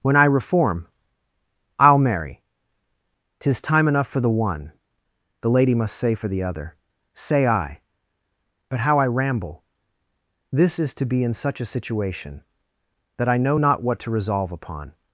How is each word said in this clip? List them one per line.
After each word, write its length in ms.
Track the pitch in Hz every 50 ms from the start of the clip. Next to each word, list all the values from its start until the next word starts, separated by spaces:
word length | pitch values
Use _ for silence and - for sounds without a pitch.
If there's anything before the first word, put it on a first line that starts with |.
When 140 | - 135 139
I 100 | 143 143
reform, 600 | 143 139 135 - - - 175 156 110 85 85 82 _ _ _ _ _ _ _ _ _ _ _ _ _ _ _ _ _ _
I'll 220 | - 139 147 143 143
marry. 420 | 139 127 104 85 78 69 - _ _ _ _ _ _ _ _ _ _ _ _ _ _ _ _ _ _ _ _
'Tis 240 | _ - 143 127 -
time 260 | - - 156 156 156
enough 200 | 156 143 143 135
for 120 | - - 131
the 120 | 120 117
one, 400 | 110 110 110 101 85 76 73 78 _ _ _ _ _ _ _ _ _ _ _ _ _ _
the 80 | - 113
lady 260 | 120 127 131 131 120
must 200 | 117 113 107 -
say 200 | - - 117 113
for 120 | - -
the 140 | 101 95 95
other, 340 | 92 92 85 78 73 80 _ _ _ _ _ _ _ _ _
say 320 | - - - 151 143 135
I! 360 | 120 113 98 78 69 71 - _ _ _ _ _ _ _ _ _ _ _ _ _ _ _ _ _
But 120 | _ 131 120
how 180 | 113 147 151
I 80 | 143 135
ramble! 580 | 127 120 127 135 139 131 110 90 78 76 - _ _ _ _ _ _ _ _ _ _ _ _ _ _ _ _ _ _
This 280 | - 131 175 180 - -
is 160 | 160 139 -
to 100 | - 135
be 160 | 120 123 127
in 140 | 123 120 113
such 260 | - - 143 139 -
a 60 | 123
situation, 760 | - - 123 - - 117 107 101 95 87 - - 73 71 71 _ _ _ _ _ _ _ _ _ _ _ _ _ _ _
that 120 | - 123 120
I 80 | 123
know 220 | 123 127 135 147
not 240 | 156 151 143 143 -
what 180 | 120 120 120 -
to 100 | - 117
resolve 440 | 113 110 95 104 101 98 95 87 90
upon. 400 | 82 - - 82 73 73 69 _ _ _ _